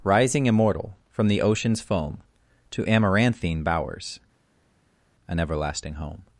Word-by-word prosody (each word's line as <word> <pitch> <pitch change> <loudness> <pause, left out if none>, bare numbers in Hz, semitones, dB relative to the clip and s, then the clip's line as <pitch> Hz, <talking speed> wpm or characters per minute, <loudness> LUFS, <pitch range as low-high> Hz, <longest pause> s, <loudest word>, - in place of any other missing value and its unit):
Rising 125 +7 +4
immortal 110 -3 +2
from 110 -3 +1
the 100 -1 +2
ocean's 110 +2 +2
foam 90 -10 -4 0.5
To - - -4
amaranthine 105 -5 +2
bowers, 80 -2 -4 1.1
an 85 -1 -3
everlasting 75 -1 -4
home. 75 +1 -12
100 Hz, 115 wpm, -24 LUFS, 80-110 Hz, 1.1 s, Rising